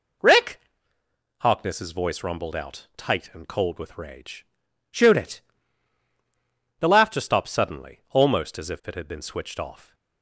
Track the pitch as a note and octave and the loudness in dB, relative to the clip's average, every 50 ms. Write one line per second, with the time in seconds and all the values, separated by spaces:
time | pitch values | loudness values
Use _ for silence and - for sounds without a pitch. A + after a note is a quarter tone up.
0 | _ _ _ _ - A3+ F4+ A#4+ - - - _ _ _ _ _ _ _ _ _ | _ _ _ _ 6 6 6 6 6 0 -18 _ _ _ _ _ _ _ _ _
1 | _ _ _ _ _ _ _ _ - A#2+ G#2 - - G2 E2+ - F#2+ E2+ E2 F#2 | _ _ _ _ _ _ _ _ 2 2 2 2 -2 -8 -8 -8 -10 -10 -6 -4
2 | F2 F2 D#2 - - F2+ E2+ E2+ E2+ D#2+ D#2 D#2+ C#2+ C#2 - - - _ _ - | -2 -2 -4 -4 -6 -6 -6 -6 -8 -6 -6 -8 -8 -8 -14 -18 -20 _ _ -14
3 | - - A2 F2+ - - - E2 D#2+ - - G#2+ F#2+ F2 D#2+ - D#2+ - - - | -4 -2 -2 -2 -2 -12 -20 -18 -16 -8 -4 -2 -2 -2 -4 -8 -12 -12 -12 -16
4 | E2 C#2+ C2 C2 - - - - _ _ _ _ _ _ _ _ _ _ - - | -14 -14 -16 -18 -18 -18 -18 -18 _ _ _ _ _ _ _ _ _ _ 0 4
5 | A#3+ A#3 G#3 D3 F#2 - - - _ _ _ _ _ _ _ _ _ _ _ _ | 4 6 6 4 0 -6 -14 -16 _ _ _ _ _ _ _ _ _ _ _ _
6 | _ _ _ _ _ _ _ _ _ _ _ _ _ _ _ _ - E3 G3 G#3+ | _ _ _ _ _ _ _ _ _ _ _ _ _ _ _ _ 2 4 6 6
7 | A3 G#3+ - C#3 - - A#2+ G2+ - - - - G#2 - D#2 C#2 C2 C2 - _ | 4 4 0 -6 -2 0 0 0 0 0 -2 -2 -2 -2 -4 -14 -14 -18 -20 _
8 | _ _ - C3+ C#3 C#3+ A#2+ F2 D#2 - - - D#2+ D#2+ E2 - _ - - F2 | _ _ 4 4 4 6 4 0 -2 -4 -8 -10 -8 -8 -8 -8 _ -12 -10 -10
9 | D#2 D2 D#2 D2+ - - - E2+ - - - - D#2 C2+ - - - _ _ _ | -10 -10 -12 -10 -10 -8 -8 -8 -8 -8 -10 -10 -10 -10 -12 -18 -20 _ _ _
10 | _ _ _ _ | _ _ _ _